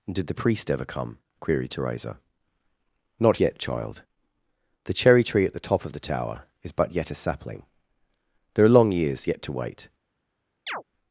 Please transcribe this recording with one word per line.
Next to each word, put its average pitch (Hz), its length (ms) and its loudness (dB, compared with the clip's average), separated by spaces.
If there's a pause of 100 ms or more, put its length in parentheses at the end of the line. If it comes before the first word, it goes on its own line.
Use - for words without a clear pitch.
did 92 180 -4
the - 60 -6
priest - 380 -2
ever 65 140 -4
come?" 60 340 -10 (200)
queried 65 320 -4
Teresa. 60 500 -8 (1000)
"Not 113 220 4
yet, - 180 2
child; 57 460 -8 (800)
the - 80 -4
cherry 123 300 6
tree 101 220 2
at 87 80 -4
the - 60 -10
top - 260 -2
of 71 80 -10
the 71 60 -10
tower 58 480 -6 (160)
is 76 80 -10
but 65 220 0
yet 85 180 -4
a - 40 -8
sapling; 57 500 -8 (880)
there 107 100 6
are 110 40 8
long 117 220 8
years 78 360 -2
yet 82 160 -4
to - 80 -8
wait." 62 380 -8 (1200)